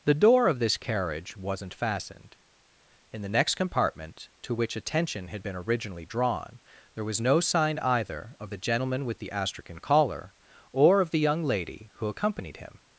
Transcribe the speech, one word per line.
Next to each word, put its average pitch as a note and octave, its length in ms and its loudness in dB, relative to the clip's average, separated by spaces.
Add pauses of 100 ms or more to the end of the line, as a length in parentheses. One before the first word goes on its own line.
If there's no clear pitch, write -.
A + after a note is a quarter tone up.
The D3 120 4
door A#3 320 6
of C#3+ 100 2
this A#2 200 0
carriage F#2 600 -4
wasn't G2 380 -6
fastened. - 640 -6 (760)
In A2 100 -8
the G2+ 60 -6
next A#2 280 2
compartment, G2+ 720 -2 (140)
to A#2+ 120 -4
which A2+ 220 -2
attention A2 500 -4
had G2 160 -10
been G2 140 -6
originally F#2 500 -4
drawn, A2+ 540 -2 (340)
there A2+ 100 -6
was G#2+ 160 -2
no B2+ 200 6
sign D#3 400 2
either A#2 600 -2
of G#2 120 -10
the G2+ 80 -8
gentleman B2+ 480 -2
with A#2 140 -4
the G2 120 -8
astrakhan F#2+ 480 -6
collar G2+ 540 2 (400)
or E3 260 8
of F3 120 0
the D#3+ 80 0
young D#3 260 2
lady G#2+ 500 -2
who G#2+ 120 -4
accompanied G#2+ 500 -4
him. - 220 -14 (200)